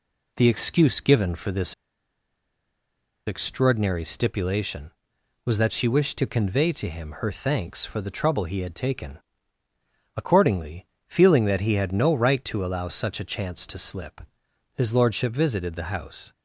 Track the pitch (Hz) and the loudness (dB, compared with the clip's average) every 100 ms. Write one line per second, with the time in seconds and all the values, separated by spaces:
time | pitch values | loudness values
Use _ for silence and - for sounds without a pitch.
0 | _ _ _ - 120 117 - - 151 - | _ _ _ 2 4 4 2 4 4 4
1 | - 135 92 85 107 95 90 - _ _ | 4 4 2 -2 -4 -2 -2 -4 _ _
2 | _ _ _ _ _ _ _ _ _ _ | _ _ _ _ _ _ _ _ _ _
3 | _ _ - - - - 131 113 101 87 | _ _ -6 -2 -2 2 2 4 0 0
4 | 80 - 117 107 90 101 104 78 76 _ | -4 -2 -2 0 -2 -2 -4 -8 -14 _
5 | _ _ _ _ - 107 113 - 120 135 | _ _ _ _ -2 0 2 2 0 0
6 | 143 - 127 117 101 113 165 - 95 80 | 0 -2 -2 0 0 0 -2 -2 -6 -6
7 | 76 73 110 - 131 139 87 - - 110 | -10 -6 -6 -4 -2 -2 -2 -6 -6 -6
8 | 98 - 156 135 82 95 87 - 131 131 | -6 -2 0 0 -2 -4 -4 -4 -4 -4
9 | 82 71 _ _ _ _ _ _ _ _ | -8 -12 _ _ _ _ _ _ _ _
10 | _ - - 185 170 92 78 85 _ _ | _ -12 4 4 6 2 -4 -12 _ _
11 | _ - 185 143 104 95 104 101 95 98 | _ 4 6 6 4 2 2 0 0 2
12 | 143 139 120 135 - 107 92 90 90 - | 2 2 2 2 -2 -4 -4 -4 -4 -4
13 | 110 - 92 - 92 85 - 92 - 98 | -4 -6 -6 -6 -6 -6 -8 -4 -4 -6
14 | - - - _ _ _ _ - 117 120 | -12 -16 -20 _ _ _ _ -4 0 4
15 | 120 - 120 120 156 104 87 82 87 95 | 2 2 -2 0 -2 -2 -4 -6 -6 -8
16 | - - - _ | -8 -14 -16 _